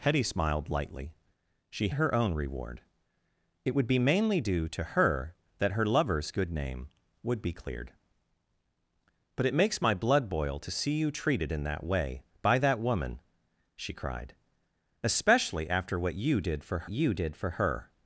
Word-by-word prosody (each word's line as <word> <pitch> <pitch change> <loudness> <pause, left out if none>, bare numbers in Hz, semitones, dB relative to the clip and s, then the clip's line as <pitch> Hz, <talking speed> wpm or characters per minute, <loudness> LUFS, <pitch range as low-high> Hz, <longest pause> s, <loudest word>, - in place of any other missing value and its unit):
Hetty 145 -2 +3
smiled 75 -7 -1
lightly. 70 +1 -5 0.6
She 105 -2 -1
her 155 -1 +2
own 115 -8 +2
reward. 65 -4 -6 0.8
It 130 - +1
would 135 -5 +2
be 130 - +4
mainly 185 - +4
due 90 - -1
to 80 - -5
her 70 +5 +2 0.2
that 100 -1 +1
her 110 +1 +1
lover's 80 -8 +2
good 95 -4 -2
name 65 -3 -6 0.3
would 120 -2 -2
be 85 - -2
cleared. - - -10 1.4
"But 130 - +2
it 130 - -1
makes 195 +6 +3
my 110 -3 +4
blood 120 +3 +3
boil 70 -4 -2
to 85 - -11
see 145 +12 0
you 155 -1 +1
treated 145 - -1
in 75 -2 -3
that 75 +1 -4
way 80 -7 -2 0.2
by 120 +2 +6
that 135 -3 +4
woman," 75 - -2 0.5
she - - -6
cried, 65 +1 -8 0.7
"especially 80 -1 +4
after 95 +1 -1
what 90 -1 -1
you 140 +10 +1
did 75 -5 -3
for 90 0 -5
you 150 +9 +1
did 80 -5 -3
for - - -5
her. - - -1
90 Hz, 165 wpm, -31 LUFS, -, 1.4 s, by